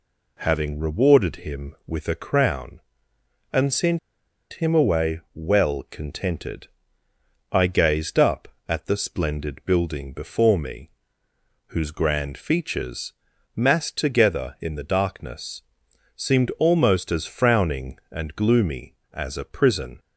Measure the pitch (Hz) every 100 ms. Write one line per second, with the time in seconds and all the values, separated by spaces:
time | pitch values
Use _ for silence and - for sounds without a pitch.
0 | _ _ _ _ - 78 76 73 80 80
1 | 139 139 92 - 78 69 71 - - 80
2 | - 80 - 143 127 67 60 - _ _
3 | _ _ _ _ _ 131 135 - 170 170
4 | _ _ _ _ _ - 160 160 120 82
5 | 82 82 _ 80 80 101 78 71 - -
6 | 76 - 95 82 - 52 - _ _ _
7 | _ _ _ _ _ - 92 90 80 78
8 | 78 - 135 73 - _ - 80 - 101
9 | - - 80 76 73 69 - 90 85 76
10 | 69 76 - - 113 92 69 57 - _
11 | _ _ _ _ _ _ _ - 76 -
12 | 78 73 71 67 - 85 - - 64 57
13 | - _ _ _ _ - 127 160 - -
14 | 147 120 107 80 64 - 82 73 67 92
15 | 98 - 64 - - - _ _ _ _
16 | _ - - 131 123 - 165 170 123 95
17 | - 82 - - 123 117 85 67 65 -
18 | _ 80 80 - 107 120 92 65 62 _
19 | _ - 69 71 67 - 135 104 62 60
20 | _